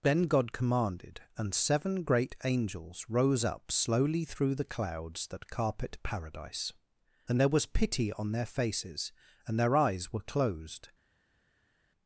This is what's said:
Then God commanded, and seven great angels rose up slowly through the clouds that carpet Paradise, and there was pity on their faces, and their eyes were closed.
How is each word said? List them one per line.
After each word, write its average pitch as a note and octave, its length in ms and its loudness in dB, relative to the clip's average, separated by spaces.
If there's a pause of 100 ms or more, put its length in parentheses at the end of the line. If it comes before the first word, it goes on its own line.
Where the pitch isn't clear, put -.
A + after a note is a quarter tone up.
Then D3 200 4
God C3+ 280 4
commanded, A#2+ 680 0 (160)
and G#2 160 -2
seven F#3 500 0
great B2+ 400 2
angels F#2+ 640 -2
rose B2 380 2
up - 260 -4
slowly D#3 540 2
through C#3 300 0
the C3+ 100 -4
clouds E2 600 -6
that - 220 -12
carpet - 520 -4
Paradise, D#2 720 -8 (560)
and A#2+ 100 2
there C#3 80 6
was D3 180 2
pity A2 480 2
on G#2+ 180 -4
their A#2 160 -2
faces, G2+ 680 -4 (320)
and A2+ 140 0
their A#2+ 160 4
eyes G2+ 360 2
were G#2+ 100 -4
closed. F2+ 680 -4 (1160)